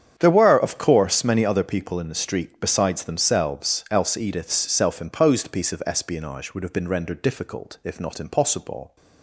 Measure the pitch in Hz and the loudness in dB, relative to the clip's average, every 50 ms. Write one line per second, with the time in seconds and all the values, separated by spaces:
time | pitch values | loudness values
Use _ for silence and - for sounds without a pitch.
0 | _ _ _ _ - 170 165 208 226 202 151 - - - - - - - 139 107 | _ _ _ _ 4 6 6 8 8 8 6 6 4 0 -4 0 4 6 6 6
1 | 95 95 - - - 120 113 113 110 101 101 95 90 - - 98 - - 90 87 | 6 4 0 0 0 2 2 4 2 4 2 0 0 0 -4 -4 -4 -4 -6 -4
2 | 82 80 78 - - - 98 92 80 - _ _ - - - - 101 92 90 - | -4 -6 -6 -8 -6 -2 -2 -2 -2 -4 _ _ -4 0 2 2 2 2 0 -4
3 | - - 85 85 - - 117 98 82 73 69 67 - - - - - - 107 101 | -8 -8 -4 -2 0 2 2 2 0 0 -4 -6 -4 -4 -4 -4 -4 0 0 0
4 | 90 - - - 113 101 92 87 82 - - - - - - - 101 87 - - | 0 0 -2 -4 -4 -4 -4 -6 -6 -4 -4 -4 -2 -2 0 0 0 0 0 -4
5 | 82 80 - - 160 156 135 110 - - - 98 85 - 90 80 - 85 85 - | -12 -12 0 2 4 4 4 2 -2 -4 -6 -4 -4 -4 -6 -4 -6 -4 -4 -4
6 | - - 85 80 78 76 67 67 71 - - 98 90 90 - 95 90 87 92 87 | -6 -4 -6 -6 -6 -8 -10 -10 -12 -10 -8 -8 -8 -4 -4 -4 -2 -2 -2 -2
7 | 85 82 87 76 - 131 - - - - - - - - - _ _ - - - | -2 -4 -8 -2 -2 -2 -2 -2 -10 -10 -10 -12 -12 -14 -20 _ _ -10 -8 -6
8 | 85 80 - - 76 80 - 156 139 - - 90 - - - - 67 - _ _ | -10 -8 -8 -10 -12 -2 0 0 0 0 -2 -4 -6 -10 -12 -12 -14 -16 _ _
9 | _ _ _ _ | _ _ _ _